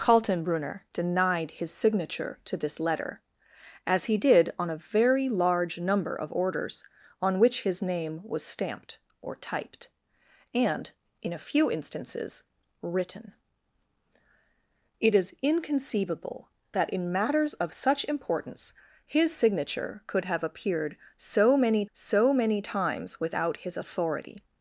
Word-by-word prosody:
Kaltenbrunner 190 Hz, -, +3 dB
denied 175 Hz, -2 st, +1 dB
his 170 Hz, -1 st, -3 dB
signature 210 Hz, -7 st, +1 dB
to -, -, -2 dB
this 150 Hz, +1 st, -3 dB
letter, 160 Hz, -1 st, -2 dB, 0.6 s
as 185 Hz, 0 st, +3 dB
he 220 Hz, -2 st, +2 dB
did 200 Hz, -7 st, +6 dB
on 175 Hz, -2 st, -2 dB
a 160 Hz, -1 st, -7 dB
very 255 Hz, +7 st, +3 dB
large 175 Hz, -5 st, +1 dB
number 190 Hz, +1 st, 0 dB
of 155 Hz, -, -7 dB
orders 185 Hz, +1 st, -2 dB, 0.4 s
on 190 Hz, 0 st, +2 dB
which 240 Hz, +4 st, +5 dB
his 190 Hz, 0 st, -1 dB
name 165 Hz, -3 st, -3 dB
was 225 Hz, -, -2 dB
stamped -, -, -2 dB, 0.2 s
or -, -, -8 dB
typed, 485 Hz, +1 st, -7 dB, 0.7 s
and, 250 Hz, -, +1 dB, 0.3 s
in -, -, -4 dB
a -, -, -10 dB
few 305 Hz, +1 st, +3 dB
instances, -, -, -5 dB, 0.4 s
written. 185 Hz, +4 st, -4 dB, 1.7 s
It 225 Hz, -1 st, +4 dB
is 190 Hz, -2 st, +3 dB
inconceivable 275 Hz, -, -1 dB, 0.2 s
that -, -, +1 dB
in 180 Hz, -2 st, -3 dB
matters 295 Hz, +11 st, +2 dB
of 175 Hz, -2 st, -3 dB
such 275 Hz, +7 st, +3 dB
importance 290 Hz, -3 st, -3 dB, 0.3 s
his 320 Hz, +1 st, +3 dB
signature 210 Hz, -, +1 dB
could 190 Hz, -2 st, -1 dB
have 170 Hz, -3 st, -2 dB
appeared 160 Hz, -2 st, -3 dB, 0.2 s
so 225 Hz, +5 st, +4 dB
many 225 Hz, -6 st, +3 dB
so 230 Hz, +6 st, +3 dB
many 220 Hz, -6 st, +2 dB
times 200 Hz, -2 st, -3 dB
without 165 Hz, 0 st, -1 dB
his 180 Hz, -1 st, -4 dB
authority. 175 Hz, +4 st, -4 dB
195 Hz, 130 wpm, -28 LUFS, 175-230 Hz, 1.7 s, did